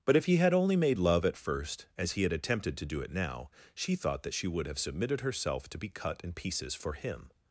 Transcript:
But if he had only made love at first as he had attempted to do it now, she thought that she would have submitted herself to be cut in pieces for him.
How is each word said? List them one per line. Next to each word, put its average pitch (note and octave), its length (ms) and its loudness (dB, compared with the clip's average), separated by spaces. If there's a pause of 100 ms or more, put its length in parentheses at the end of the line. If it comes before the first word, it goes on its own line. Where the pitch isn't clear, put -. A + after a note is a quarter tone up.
But C#3 120 6
if D#3 100 6
he F3+ 120 6
had F3 160 6
only F#3 220 4
made C#3+ 240 4
love F2 280 6
at E2 100 2
first C#2+ 500 -6 (120)
as F#2 140 -2
he G2 100 -2
had F2+ 100 2
attempted E2 460 -2
to D#2+ 80 -6
do D2 160 -4
it - 100 -8
now, C2+ 380 -4 (240)
she - 220 -2
thought C#2+ 280 -2
that C#2+ 100 -6
she - 140 -4
would E2 180 -2
have D2+ 120 -6
submitted A#2+ 420 -2
herself A#2+ 500 -4
to - 80 -10
be G2 120 -8
cut - 340 -8
in F2 100 -8
pieces - 420 -6
for D#2 180 -6
him. D2 380 -8 (200)